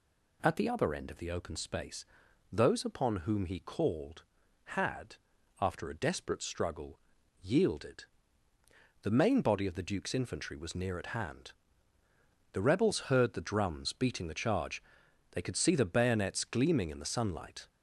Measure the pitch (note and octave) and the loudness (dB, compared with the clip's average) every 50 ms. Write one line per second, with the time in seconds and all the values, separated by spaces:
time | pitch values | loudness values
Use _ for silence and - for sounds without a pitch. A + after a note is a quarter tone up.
0 | _ _ _ _ _ _ _ _ - E3 E3+ - G#3 A3+ B3 A#3 - E2+ D2 C#2+ | _ _ _ _ _ _ _ _ 0 2 2 2 0 0 0 0 0 0 0 -4
1 | C2+ C2+ D#2+ - E2+ E2+ F2 F2+ - - D#2+ - - - - F2 C#2+ C#2+ - - | -6 -10 -10 -8 -6 -4 -4 -6 -6 -8 -8 -10 -8 -6 -6 -6 -6 -6 -12 -16
2 | - _ - - _ _ _ _ _ _ - F#2 A2+ D3+ A3+ A#3+ - A#3 - - | -16 _ -20 -20 _ _ _ _ _ _ 2 4 4 4 4 2 -4 -8 -4 -2
3 | C3+ A#2+ G#2+ F2+ D2+ A2 G#2+ G#2 F#2+ E2 F#2+ E2+ _ - - - E3+ B2+ F2 D#2 | 0 0 0 0 0 0 0 0 0 -2 -4 -8 _ -10 -4 0 0 0 0 -2
4 | C#2+ D2 D#2 - _ _ _ _ _ _ _ _ _ - - F#3+ F#3+ G#2+ - - | -8 -12 -14 -18 _ _ _ _ _ _ _ _ _ -6 -4 -2 -2 -2 -4 -8
5 | - - - _ _ _ _ _ _ _ _ _ G2+ F2+ - - F2 D2 C#2+ - | -12 -16 -20 _ _ _ _ _ _ _ _ _ -2 -2 -2 -2 -10 -10 -6 -2
6 | - D3 F#3 - _ - - - - - - - G2 E2+ D2 - D2 C#2 - _ | -2 -2 -2 -2 _ -4 -4 -4 -4 -10 -4 -2 -2 -2 -2 -6 -10 -12 -12 _
7 | _ _ _ _ _ _ _ _ - F2+ A2+ D#3 F#3+ C3 D#2 D#2 - - - - | _ _ _ _ _ _ _ _ -4 2 2 4 4 2 0 -4 -10 -14 -16 -16
8 | - _ _ _ _ _ _ _ _ _ _ _ _ _ _ - - _ _ _ | -20 _ _ _ _ _ _ _ _ _ _ _ _ _ _ -20 -20 _ _ _
9 | - G2+ G#2+ C3 E3+ A#3 C#4 B3 D#3 B2 G#2 F#2+ G2+ F#2+ E2 F#2+ F2 - G2+ F#2 | -2 2 4 6 6 6 6 4 6 4 4 4 2 -2 -2 -4 -4 -4 -4 -4
10 | - - - C3 B2+ - - D#2 - - - C#2+ D#2 E2 - F2+ F2+ F#2+ F2+ F2 | -4 -2 -2 -2 -2 -2 -4 -6 -6 -8 -8 -10 -10 -6 -4 -4 -2 -2 -4 -4
11 | - - - A#2 G#2 D2+ C2 C2 - - - _ _ _ _ _ _ _ _ _ | -6 -6 -4 -4 -4 -6 -8 -14 -18 -20 -20 _ _ _ _ _ _ _ _ _
12 | _ _ _ _ _ _ _ _ _ _ - G2 G2 C3 E3 F#3+ A3+ G#3+ - - | _ _ _ _ _ _ _ _ _ _ -4 0 4 4 4 4 4 2 2 0
13 | - - C3+ B2+ B2 A#2+ - G2 E2 - G2+ G#2+ G#2 F2+ D2+ C2+ C#2 - - _ | 0 2 4 4 4 4 2 -6 -6 0 0 2 2 0 -2 -4 -6 -8 -2 _
14 | C3 B2 - - F2+ D#2+ D#2+ - - A#2 G#2 F2 C#2+ B1+ - - _ - - _ | -2 -2 -2 -4 -8 -6 -6 -2 0 0 0 0 0 -4 -8 -12 _ -18 -20 _
15 | _ _ _ _ _ _ - - - - F#2 - - - F#3 C#3+ A#2 F2 - A#2+ | _ _ _ _ _ _ -8 -6 -6 -4 -2 2 2 4 4 4 2 4 4 4
16 | A#2+ B2 A#2 G#2+ G2 F2+ - - - _ - A#2 B2+ E3+ F3 B2 F2+ D#2 D2 C#2+ | 4 6 4 4 2 0 0 -4 -6 _ 2 2 4 4 4 2 2 0 -6 -8
17 | D2 - - B2 A2+ G2+ E2 C#2 - - - - - _ _ _ | -6 -4 -2 -2 -2 -2 -2 -6 -10 -12 -16 -18 -18 _ _ _